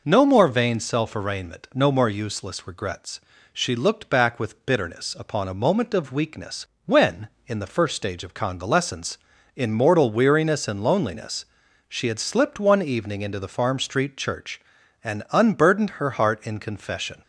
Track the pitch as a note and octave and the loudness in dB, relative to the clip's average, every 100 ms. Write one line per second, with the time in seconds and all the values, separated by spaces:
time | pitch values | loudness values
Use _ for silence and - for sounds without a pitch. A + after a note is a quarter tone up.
0 | D3 G3+ C#4+ B3+ E3+ A#2+ A#2+ A2+ - A#2+ | 6 6 8 6 6 4 2 0 -2 -2
1 | A2 A2+ G2+ G2 F2+ - - B2+ C#3+ C3 | -2 -4 -4 -6 -8 -14 -10 0 2 4
2 | A#2 G#2 G#2+ - F#2+ - - F2 G2 E2+ | 2 0 -6 -8 -10 -12 -14 -8 -8 -8
3 | - - _ _ _ - - B2 E3 A3 | -12 -16 _ _ _ -6 -2 0 0 -2
4 | - C3 A#2+ - G#2+ - - B2 F2 E2 | 0 2 2 0 -8 -8 -2 -2 -2 -8
5 | - - - G#2+ F#2+ F#2+ B2 G#3 A#3 G3 | -12 -12 -6 -4 -4 -2 0 0 0 -4
6 | C#3 C3 D#3 - E2 - - _ - C#4+ | -2 -6 -6 -8 -12 -14 -16 _ 2 4
7 | D#3+ F2 G#2+ _ - A2 G#2 - E3 - | 4 -2 -16 _ -8 -6 -4 0 0 -2
8 | G#2 F2+ F#2 - G#2 F2+ F#2+ E3+ E3+ E2+ | -6 -8 -12 -6 -6 -4 0 0 0 -10
9 | E2 - _ _ _ - A#2+ A2 C#3+ F3 | -12 -14 _ _ _ -6 -2 2 4 6
10 | B2+ G#2+ C3+ D3+ D#3+ D3 - G2+ A#2 G3 | 4 4 4 4 2 -2 -4 -2 0 0
11 | B2 D#2+ - - - _ _ _ _ - | -2 -6 -10 -12 -12 _ _ _ _ -6
12 | B2 G#2+ - G#3 G3 - G3+ G3+ D#3 B2 | -4 -4 -2 0 0 0 2 4 2 -4
13 | G2+ G2+ G#2 G2 F#2+ - B2 C3+ - C3+ | -4 -6 -4 -6 -6 -2 0 0 -2 -2
14 | C3+ - - E2 - - _ _ _ _ | -4 -4 -6 -6 -10 -16 _ _ _ _
15 | A2+ G#2 - E3 A3+ D#3 D#3+ G3+ G#3 - | -8 -8 0 4 4 6 4 4 -2 -2
16 | C#3 - G#2+ A2 A#2 G#2+ - G#2 - F#2 | -6 2 2 2 -6 -8 -8 -10 -8 -8
17 | - - | -8 -10